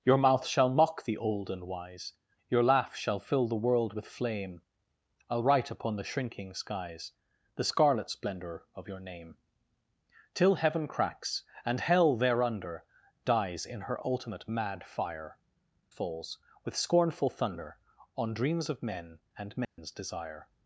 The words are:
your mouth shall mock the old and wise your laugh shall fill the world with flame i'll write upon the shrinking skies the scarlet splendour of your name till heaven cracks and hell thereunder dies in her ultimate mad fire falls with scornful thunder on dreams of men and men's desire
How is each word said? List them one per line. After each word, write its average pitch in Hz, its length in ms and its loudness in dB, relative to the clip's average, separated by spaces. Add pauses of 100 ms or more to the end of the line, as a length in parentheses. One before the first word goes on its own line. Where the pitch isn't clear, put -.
your 131 140 8
mouth 131 300 4
shall 131 220 4
mock 147 340 4
the 110 140 -2
old 101 320 -2
and 92 160 -6
wise 90 480 -10 (360)
your 120 140 4
laugh 131 320 4
shall 104 240 0
fill 131 280 0
the 110 160 -2
world 117 300 2
with 107 140 -6
flame 98 540 -4 (680)
i'll 117 140 0
write 135 280 4
upon 110 240 -2
the 101 80 -4
shrinking 101 500 -6
skies 87 580 -8 (440)
the - 80 -2
scarlet 135 460 4
splendour 87 640 -6
of 92 140 -12
your 98 120 -8
name 90 360 -12 (1000)
till 190 220 6
heaven 156 320 0
cracks - 560 -4 (200)
and 123 180 0
hell 170 340 6
thereunder 113 680 0 (420)
dies 98 420 2
in 107 140 -8
her 110 220 -4
ultimate 117 440 -4
mad 104 400 -4
fire 80 500 -6 (500)
falls 82 520 -6 (240)
with 113 120 -6
scornful 170 540 2
thunder 85 480 -6 (380)
on 113 180 -2
dreams 147 340 0
of 143 140 -6
men 87 380 -8 (180)
and 101 180 -10
men's 113 360 -8
desire 82 560 -10 (180)